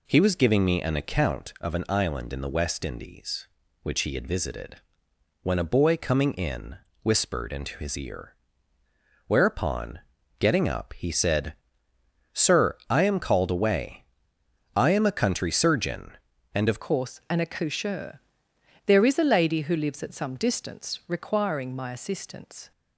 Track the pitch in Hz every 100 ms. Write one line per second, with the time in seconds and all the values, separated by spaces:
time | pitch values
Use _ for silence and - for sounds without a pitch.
0 | _ 147 208 180 123 104 95 90 80 76
1 | - - 131 60 - - 87 85 - 101
2 | 92 71 60 65 67 78 85 - 80 58
3 | - - - - - _ _ _ 78 71
4 | 80 65 62 90 - 57 - - _ _
5 | _ _ _ _ 92 90 85 131 156 165
6 | - 135 143 - 82 60 55 - _ _
7 | 107 110 - 62 57 69 71 - 73 71
8 | 64 50 - _ _ _ _ _ _ _
9 | _ _ _ 107 202 - 78 62 57 85
10 | _ _ _ _ 101 180 151 60 - -
11 | 87 - 90 76 71 - _ _ _ _
12 | _ _ _ - - 175 104 - - 113
13 | 196 90 - 95 92 90 107 87 - -
14 | _ _ _ _ _ _ _ 101 127 202
15 | 214 - 104 87 87 - 165 143 73 50
16 | 50 - _ _ _ 101 110 107 - 143
17 | 127 - _ 170 170 - 156 - 202 185
18 | - - _ _ _ _ _ _ - 196
19 | 240 277 302 202 165 160 147 170 151 139
20 | - - 143 131 - - - 98 - -
21 | - 175 - 208 202 151 127 127 127 123
22 | - 190 - - - - - _ _